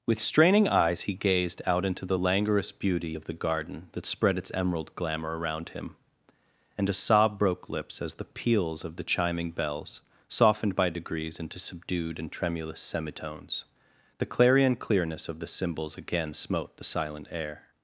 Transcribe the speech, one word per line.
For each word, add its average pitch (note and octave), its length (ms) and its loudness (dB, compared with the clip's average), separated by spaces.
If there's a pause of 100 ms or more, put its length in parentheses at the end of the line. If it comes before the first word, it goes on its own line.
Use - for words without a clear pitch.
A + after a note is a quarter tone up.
With A2+ 120 2
straining F#3 480 6
eyes F2 340 4
he G2+ 120 -4
gazed F#2 540 2
out F2+ 180 2
into F#2+ 220 -2
the F#2+ 100 2
languorous G2 560 2
beauty E2 460 0
of D#2 100 -8
the - 80 -6
garden E2 600 -4
that - 120 -6
spread F#2+ 320 2
its F2+ 140 -6
emerald F2 440 -2
glamour D#2+ 440 -2
around D#2+ 320 -4
him, E2 260 -10 (800)
and G2 140 0
a - 20 0
sob G#2+ 460 4
broke F#2+ 320 0
lips - 320 -6
as E2 140 -6
the - 100 -6
peals F2 580 0
of E2+ 120 -8
the E2+ 80 -8
chiming E2+ 480 0
bells, D#2 500 -6 (260)
softened G#2+ 480 2
by F#2 140 4
degrees D#2+ 500 -6
into E2 180 -8
subdued E2+ 600 -4
and D#2+ 120 -6
tremulous E2 500 -4
semitones, D#2 840 -6 (540)
the - 80 -2
clarion C3 500 4
clearness E2+ 540 -2
of D#2+ 100 -8
the E2+ 60 -6
cymbals D#2+ 500 -4
again E2 380 -4
smote - 420 -4
the - 80 -6
silent D2+ 480 -4
air. D#2 380 -8 (160)